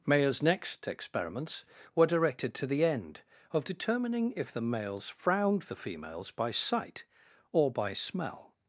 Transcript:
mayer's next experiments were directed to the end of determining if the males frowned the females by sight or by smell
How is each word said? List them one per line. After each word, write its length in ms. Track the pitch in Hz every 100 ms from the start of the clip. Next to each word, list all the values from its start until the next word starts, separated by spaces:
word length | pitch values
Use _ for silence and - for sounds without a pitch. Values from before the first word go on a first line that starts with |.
mayer's 360 | - 143 139 131
next 460 | 151 190 - - -
experiments 760 | 85 - 101 85 104 160 - - - -
were 140 | - 165
directed 480 | 165 160 - 131
to 120 | - 131
the 160 | 139
end 380 | 165 135 80 76 _ - _
of 120 | 160
determining 720 | - 180 - 240 240 233 233
if 180 | - 123
the 100 | 120
males 480 | 117 117 104 101 -
frowned 520 | - - 196 202 202
the 140 | - -
females 540 | - 80 78 82 98
by 220 | - 117
sight 520 | 104 - 233 90 - - _ _ _ _
or 180 | 170 143
by 220 | 123 101
smell 640 | 95 - 180 139 - - _